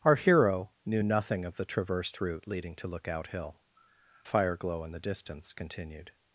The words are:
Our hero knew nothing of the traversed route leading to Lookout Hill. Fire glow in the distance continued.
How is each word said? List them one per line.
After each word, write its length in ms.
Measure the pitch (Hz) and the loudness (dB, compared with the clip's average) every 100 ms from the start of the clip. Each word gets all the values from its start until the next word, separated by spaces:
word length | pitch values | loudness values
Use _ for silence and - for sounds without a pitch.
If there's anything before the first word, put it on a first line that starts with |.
Our 120 | 156 | 6
hero 560 | 147 - 170 107 95 95 _ | 6 8 8 6 2 -4 _
knew 200 | - 110 | -2 0
nothing 440 | 107 107 - 98 | 2 2 0 -4
of 120 | 87 - | -4 -6
the 80 | |
traversed 560 | 95 - 92 90 87 - | -4 -4 -2 -2 -4 -4
route 260 | 92 80 101 | -4 -4 -6
leading 300 | 92 85 82 | -6 -6 -10
to 100 | 92 | -8
Lookout 420 | 87 - 80 80 | -8 -6 -6 -6
Hill. 300 | 92 76 - _ _ _ _ _ _ - | -8 -8 -14 _ _ _ _ _ _ 2
Fire 300 | 107 92 87 | 4 4 0
glow 260 | 92 82 | -4 -4
in 80 | 80 | -6
the 80 | 82 | -6
distance 540 | 101 95 - 76 - | -4 -4 -6 -8 -6
continued. 580 | - 82 - 80 78 - _ _ | -6 -6 -8 -8 -12 -16 _ _